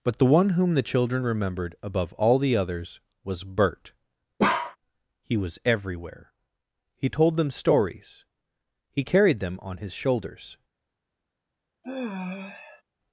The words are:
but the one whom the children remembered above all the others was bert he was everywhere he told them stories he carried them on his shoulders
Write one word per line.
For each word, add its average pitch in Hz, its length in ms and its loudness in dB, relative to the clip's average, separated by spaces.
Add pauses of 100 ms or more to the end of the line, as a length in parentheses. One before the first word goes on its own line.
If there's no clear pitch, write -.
but 120 140 0
the 135 80 6
one 170 260 6
whom 180 220 2
the 139 100 2
children 127 400 0
remembered 95 600 -2
above 92 300 -2
all 120 260 4
the 135 180 2
others 87 420 -4 (240)
was 92 200 -6
bert 95 500 0 (1300)
he - 140 -2
was 95 280 -4
everywhere 90 680 -4 (640)
he 131 140 -2
told 160 260 2
them 156 140 0
stories 117 760 0 (680)
he 139 140 -4
carried 180 380 2
them 90 220 -6
on 92 160 -10
his 101 160 -10
shoulders - 680 -4 (2500)